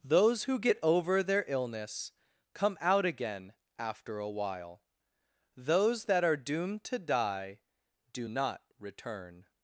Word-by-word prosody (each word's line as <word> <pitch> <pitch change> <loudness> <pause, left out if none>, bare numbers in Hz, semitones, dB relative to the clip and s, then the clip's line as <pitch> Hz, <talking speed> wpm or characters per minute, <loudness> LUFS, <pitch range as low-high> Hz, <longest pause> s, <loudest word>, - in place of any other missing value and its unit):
Those 210 - +5
who 265 -1 +1
get 245 - +3
over 175 +4 +4
their 195 +1 +2
illness 115 -5 -4 0.4
come 200 0 +1
out 190 +2 +4
again 110 - -4 0.2
after 110 -1 -6
a 105 0 -5
while; 95 -4 -6 0.7
those 195 - +2
that 185 -3 +3
are 160 -3 +4
doomed 170 - -4
to 250 - -2
die 100 - -2 0.5
do 120 -1 -6
not 135 +4 -2 0.2
return.) 100 -3 -11
135 Hz, 130 wpm, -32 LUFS, -, 0.7 s, Those